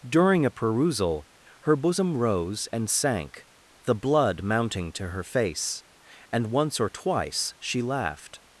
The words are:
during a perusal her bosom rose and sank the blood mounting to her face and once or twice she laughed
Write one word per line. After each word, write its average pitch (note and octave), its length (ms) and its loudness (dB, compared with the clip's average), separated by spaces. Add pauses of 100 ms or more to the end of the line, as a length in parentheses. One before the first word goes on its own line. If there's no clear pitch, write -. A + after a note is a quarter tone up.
during E3+ 380 6
a A#2+ 60 2
perusal A2 760 0 (360)
her D3+ 120 4
bosom F3 420 0
rose G#2 560 0
and A2+ 160 -2
sank G2+ 580 -2 (380)
the B2 100 2
blood A2+ 480 2
mounting G#2 500 -2
to F#2 160 -8
her F#2 140 -6
face - 600 -2 (480)
and A#2 160 0
once C#3+ 320 0
or G#2+ 100 0
twice - 680 -4
she - 240 -4
laughed A#2 600 -6 (180)